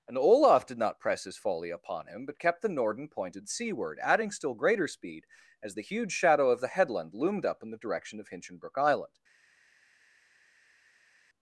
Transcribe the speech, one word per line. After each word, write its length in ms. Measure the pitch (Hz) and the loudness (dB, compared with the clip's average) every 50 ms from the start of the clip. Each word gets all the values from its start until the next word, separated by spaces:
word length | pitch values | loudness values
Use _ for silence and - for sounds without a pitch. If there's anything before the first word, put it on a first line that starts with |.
| _ | _
And 100 | - 120 | -6 -2
Olaf 480 | 131 135 170 226 285 311 247 160 127 - | 4 6 6 8 8 8 8 8 6 4
did 120 | - 127 | 0 -2
not 220 | 117 110 101 - _ | 0 0 0 0 _
press 240 | - 107 95 - - | -2 -2 -2 -2 -4
his 140 | 98 87 | -12 -14
folly 320 | - - 107 90 82 87 85 | -4 -2 -2 -2 -2 -4 -6
upon 380 | 85 92 _ - 92 80 76 | -8 -8 _ -8 -8 -8 -8
him, 180 | 73 85 107 135 | -12 -14 -12 -12
but 140 | 135 143 _ | -12 -12 _
kept 220 | - 170 170 - | 0 0 0 0
the 80 | - 214 | -4 -4
Norden 380 | 175 135 117 107 107 120 147 | -2 0 0 0 -2 -4 -10
pointed 400 | 147 _ 117 95 90 92 98 104 | -12 _ -8 -8 -8 -8 -14 -12
seaward, 520 | - - - 240 233 185 120 90 78 76 - | -10 -8 -6 -6 -6 -4 -4 -6 -6 -6 -4
adding 300 | - 135 170 202 220 202 | 0 2 2 2 0 -6
still 240 | 202 - - 139 120 | -6 -6 -6 -6 -4
greater 320 | 104 139 180 226 208 160 | 0 2 2 2 2 0
speed 380 | 131 - _ - 87 80 78 _ _ - - _ _ _ _ | -4 -4 _ -12 -12 -12 -12 _ _ -20 -20 _ _ _ _
as 140 | - 107 90 | -14 -10 -10
the 80 | 104 | -10
huge 300 | 101 - 190 226 240 185 | -8 -6 -4 -4 -4 -4
shadow 380 | - - 190 170 151 143 139 127 | -2 2 4 4 6 6 6 4
of 100 | 123 113 | 4 2
the 80 | 127 120 | 0 -4
headland 460 | - 180 190 143 110 90 80 80 | 0 0 0 0 0 -6 -6 -8
loomed 340 | 80 107 143 185 208 190 135 | -4 -2 -2 0 0 0 -2
up 160 | 95 82 _ | -2 -4 _
in 80 | - 110 | -10 -14
the 80 | 110 110 | -14 -10
direction 420 | - 110 87 80 - - 110 107 | -6 -6 -6 -6 -6 -10 -14 -14
of 100 | 101 - | -14 -14
Hinchinbrook 480 | 98 87 - - 92 82 85 82 _ 135 | -14 -14 -14 -16 -18 -16 -16 -8 _ 2
Island. 400 | 143 151 139 104 82 - _ _ _ _ _ _ _ _ _ _ _ _ _ _ _ _ _ _ _ _ _ _ _ _ _ _ _ _ _ _ _ _ _ _ _ _ _ _ _ _ _ _ _ _ _ _ | 2 2 2 2 -2 -12 _ _ _ _ _ _ _ _ _ _ _ _ _ _ _ _ _ _ _ _ _ _ _ _ _ _ _ _ _ _ _ _ _ _ _ _ _ _ _ _ _ _ _ _ _ _